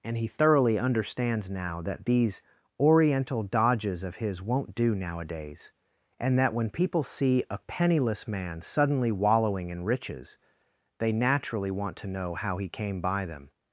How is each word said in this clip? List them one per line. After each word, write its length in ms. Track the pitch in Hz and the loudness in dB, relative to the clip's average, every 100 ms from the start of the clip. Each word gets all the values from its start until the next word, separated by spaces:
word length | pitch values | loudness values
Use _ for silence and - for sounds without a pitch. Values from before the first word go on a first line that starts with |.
And 140 | 113 117 | -4 -2
he 100 | 110 | -4
thoroughly 520 | - 156 147 123 107 | 2 6 6 6 4
understands 720 | 127 113 104 - 120 113 95 | 2 0 0 -2 0 0 -2
now 320 | 95 90 85 | -4 -4 -4
that 240 | 87 92 | -4 -4
these 360 | - 123 113 - _ _ _ - | 2 4 2 0 _ _ _ 2
Oriental 640 | 147 160 156 135 131 123 | 4 6 6 2 0 -4
dodges 640 | 101 117 117 120 104 87 | 0 2 4 2 0 -2
of 120 | 90 - | -6 -4
his 240 | 110 90 | -4 -4
won't 340 | 95 131 90 | -2 -2 -2
do 200 | - 117 | 0 0
nowadays, 760 | 101 90 85 80 82 76 76 - _ _ _ _ _ | 0 -4 -6 -6 -8 -8 -12 -18 _ _ _ _ _
and 180 | 131 127 | 0 2
that 160 | 131 | 2
when 160 | 113 113 | 0 -2
people 320 | - 180 170 | 0 0 0
see 400 | 131 - 135 127 - | -4 0 2 2 0
a 80 | 101 | -8
penniless 680 | - - 175 165 123 107 - | -8 0 2 2 2 -2 -4
man 320 | 101 90 82 | -4 -4 -8
suddenly 500 | - - 143 139 120 | -6 0 2 2 0
wallowing 600 | 98 104 113 110 95 87 | 2 4 4 2 -2 -4
in 140 | 87 | -6
riches 540 | 90 131 - 69 65 - _ _ _ _ _ _ | -2 -2 -4 -12 -14 -20 _ _ _ _ _ _
they 140 | 113 | -2
naturally 580 | 110 123 143 - 110 98 | 2 2 0 -2 -4 -2
want 260 | 95 101 - | -2 -4 -6
to 120 | 101 | -8
know 260 | 95 90 | -4 -4
how 240 | 85 104 92 | -4 -4 -4
he 100 | 95 | -6
came 320 | - 104 95 | -6 -6 -2
by 240 | 90 98 | -2 -2
them. 280 | 92 73 71 _ _ | -4 -8 -14 _ _